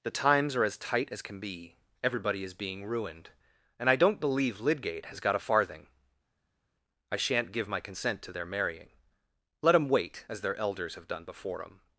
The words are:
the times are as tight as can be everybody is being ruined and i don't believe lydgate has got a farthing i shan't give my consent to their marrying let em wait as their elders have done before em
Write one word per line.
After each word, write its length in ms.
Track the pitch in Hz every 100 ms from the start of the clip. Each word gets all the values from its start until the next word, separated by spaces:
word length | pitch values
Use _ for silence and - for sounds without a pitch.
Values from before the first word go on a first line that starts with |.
the 80 | 120
times 440 | - 139 143 147
are 80 | 127
as 140 | 107 -
tight 340 | - 120 139
as 100 | 107
can 180 | - 101
be 360 | 104 87 85 _ _ _
everybody 400 | 127 123 101 98
is 120 | 95
being 300 | 92 98 95
ruined 440 | 101 117 101 80 - _ _ _ _ _
and 100 | 123
i 80 |
don't 240 | 131 180 214
believe 400 | 147 135 131 98
lydgate 480 | 123 156 98 82 -
has 120 | 98
got 160 | 104
a 40 | 98
farthing 500 | - 110 92 80 - _ _ _ _ _ _ _ _ _ _ _ _
i 60 | 101
shan't 340 | - 120 104
give 160 | 110 104
my 140 | 95
consent 420 | - 95 123 98
to 100 | -
their 120 | 87
marrying 460 | 87 98 92 82 - _ _ _ _ _ _ _
let 140 | 160
em 140 | 170 139
wait 360 | 127 85 - -
as 140 | 107
their 120 | 98
elders 400 | 98 107 95 85
have 140 | 87 82
done 160 | 85
before 360 | 85 - 98 85
em 200 | 85 95 _